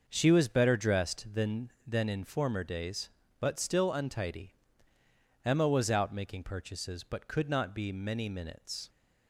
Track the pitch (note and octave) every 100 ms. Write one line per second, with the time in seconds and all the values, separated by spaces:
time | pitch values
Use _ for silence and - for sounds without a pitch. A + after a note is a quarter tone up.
0 | _ - D#3+ E3+ C3+ B2+ B2 A#2+ A2 G2
1 | F2+ - A2 G#2 G#2+ G#2+ B2 _ - A2+
2 | G#2+ G2 F#2 D3+ C#3 G2+ F2 E2+ F2 G#2
3 | - _ _ _ C3 D3 - F3 F#3 C#3+
4 | C#3 - F2+ F2 F2+ _ _ _ _ _
5 | _ _ _ _ B2+ D3+ D3+ C#3 A2+ G#2
6 | G2 G2+ G2 F#2+ - F#2+ - F#2+ - F2
7 | - G#2 - D#3 D3+ C#3+ G2 G#2 G2+ F#2+
8 | G2+ A2+ A2 F#2+ E2 - - - - _
9 | _ _